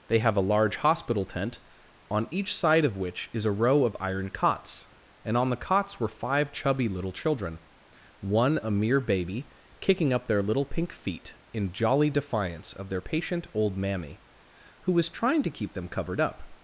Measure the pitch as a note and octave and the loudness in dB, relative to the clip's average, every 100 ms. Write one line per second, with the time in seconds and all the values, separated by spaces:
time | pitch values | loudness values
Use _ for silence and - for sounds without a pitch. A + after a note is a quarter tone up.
0 | - A2+ A2+ G2+ F#2+ G#2 G#2+ - D3+ D#3+ | 2 2 4 2 2 4 2 2 0 0
1 | - G#2 F#2+ F2+ G#2 - - - - - | 0 -2 -2 -4 -6 -8 -20 -20 -20 -20
2 | - G#2 A2+ F3+ G3 - E3 D#3+ D3 G2 | -2 -2 0 -4 -4 0 4 4 4 0
3 | F#2 - - A2+ G#2+ G2+ A#2+ D3 B2 - | -6 -6 -6 -2 0 2 4 4 4 0
4 | F#2+ F#2+ F#2+ - F3 G#2+ - - - - | -4 -2 -4 0 0 0 -4 -8 -10 -20
5 | - - A2 A#2 B2+ A#2+ - F#3+ G3 - | -20 -10 -2 0 0 -2 0 0 0 -4
6 | A2+ - B2 C#3 C#3+ - C#3 C3 A#2 F#2 | -4 -4 -2 0 -2 -2 -2 0 0 -2
7 | F#2 - D#3+ C3+ F2+ D#2+ - - - - | -4 -2 -2 -2 -4 -8 -16 -20 -20 -20
8 | - - G2 G#2+ B2+ D#3 A2 G2+ A2 C3+ | -20 -10 0 4 4 2 0 0 2 2
9 | A2+ F#2+ F2 G#2+ - - - - - F#3 | 2 0 0 -6 -8 -20 -20 -4 0 2
10 | D3+ B2 - G#2 G2+ A#2 C#3 - E3+ - | 2 0 2 0 2 0 0 -2 -2 -4
11 | - E2+ - - - A2 G2 F2+ A2 C#3 | -6 -6 -10 -16 -10 -4 -4 0 2 4
12 | D3+ C#3 - A2 F#2 E2 - - G2 F#2+ | 4 2 -2 -2 -2 -4 -10 -10 -6 -6
13 | - D#3+ - E3+ - A2 G#2+ F#2+ G2 F#2+ | -2 -4 -4 -6 -4 0 0 0 -2 -2
14 | D2 F2 - - - - - - - E3+ | -6 -14 -20 -20 -20 -20 -20 -6 0 2
15 | E3 - A#3+ D#4+ F#3+ - G2+ F#2+ F2+ - | 0 -2 0 0 0 -4 -6 -6 -6 -6
16 | E2+ G2+ D#3 - - - | -4 -2 -2 -4 -14 -14